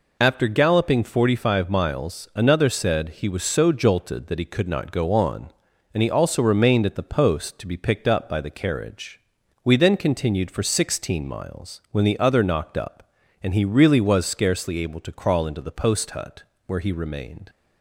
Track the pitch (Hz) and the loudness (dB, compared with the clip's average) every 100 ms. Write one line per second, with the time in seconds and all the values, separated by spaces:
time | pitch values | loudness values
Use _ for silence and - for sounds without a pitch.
0 | _ _ 123 - 117 107 151 175 165 127 | _ _ 0 2 -2 2 4 4 2 0
1 | 110 123 123 120 117 98 87 95 82 67 | 0 2 2 2 0 0 0 0 0 -2
2 | 78 - - 104 120 156 139 - 98 78 | -8 -12 -10 0 2 4 2 0 0 0
3 | 80 - 104 90 - - 170 147 120 90 | -2 -6 -6 -4 -2 2 2 4 2 2
4 | - 62 - 82 87 - 87 71 - 90 | -4 -10 -6 -6 -4 -6 -4 -4 -4 -4
5 | 82 110 85 53 78 _ _ _ _ 104 | 0 2 0 -4 -14 _ _ _ _ -2
6 | 113 120 165 - 113 104 120 123 101 - | 0 2 0 2 2 4 4 4 0 -4
7 | - - 131 76 - - 90 87 - 104 | -6 2 2 2 -6 -12 -10 -6 -2 -2
8 | 117 110 - 78 73 - 95 67 53 - | 0 -2 -2 -6 -6 -6 -6 -4 -8 -14
9 | - - _ _ _ _ 123 123 175 202 | -20 -20 _ _ _ _ 2 4 4 2
10 | 160 131 123 95 92 - 95 - 175 - | 0 0 0 0 -2 -4 -4 -2 -2 -4
11 | - 85 69 55 50 50 92 - _ 104 | -4 -4 -4 -10 -12 -16 -18 -20 _ 2
12 | 104 104 127 127 95 80 - - 53 _ | 2 2 2 4 2 0 -4 -8 -8 _
13 | _ _ _ _ 92 101 98 117 156 139 | _ _ _ _ -2 0 2 4 6 4
14 | 101 98 - - 101 92 - 85 82 80 | 4 2 0 -2 0 0 -4 -6 -6 -8
15 | - - 104 87 80 76 73 - 113 107 | -12 -4 0 0 0 -6 -10 -2 0 0
16 | - - - - _ _ - 92 98 85 | -4 -10 -12 -16 _ _ -6 -4 -4 -4
17 | 80 71 62 78 - _ _ _ | -6 -8 -10 -16 -20 _ _ _